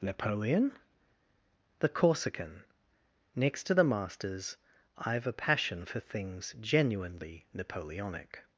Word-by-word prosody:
"Napoleon?" 105 Hz, -, +1 dB, 1.1 s
"The -, -, +4 dB
Corsican. 165 Hz, -3 st, +2 dB, 0.7 s
Next 135 Hz, +2 st, +1 dB
to 190 Hz, -, +3 dB
the 185 Hz, -, +9 dB
masters, 95 Hz, -, -2 dB, 0.4 s
I've 120 Hz, +2 st, -2 dB
a 125 Hz, -, 0 dB
passion 150 Hz, -, +2 dB
for -, -, -5 dB
things 95 Hz, -3 st, -7 dB
genuinely 90 Hz, -, +1 dB
Napoleonic. 85 Hz, +3 st, -8 dB
105 Hz, 100 wpm, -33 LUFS, 95-140 Hz, 1.1 s, the